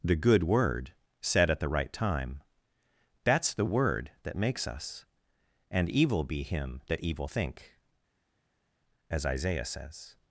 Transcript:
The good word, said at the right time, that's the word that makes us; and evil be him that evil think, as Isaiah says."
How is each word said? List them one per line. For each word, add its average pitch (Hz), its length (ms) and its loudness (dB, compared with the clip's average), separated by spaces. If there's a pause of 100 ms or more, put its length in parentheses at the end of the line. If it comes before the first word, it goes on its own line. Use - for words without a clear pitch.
The 87 120 6
good 92 280 6
word, 80 500 0 (280)
said 87 280 4
at 78 100 2
the 76 100 -2
right 71 240 -2
time, 71 480 -4 (800)
that's 139 300 2
the 131 120 0
word 95 440 0 (140)
that - 120 -8
makes 117 300 -2
us; - 400 -10 (640)
and 90 200 0
evil 123 340 2
be 71 180 -4
him 67 460 -6
that 82 140 -2
evil 76 260 -4
think, - 540 -8 (1300)
as 76 160 -2
Isaiah 69 400 -2
says." - 520 -14 (140)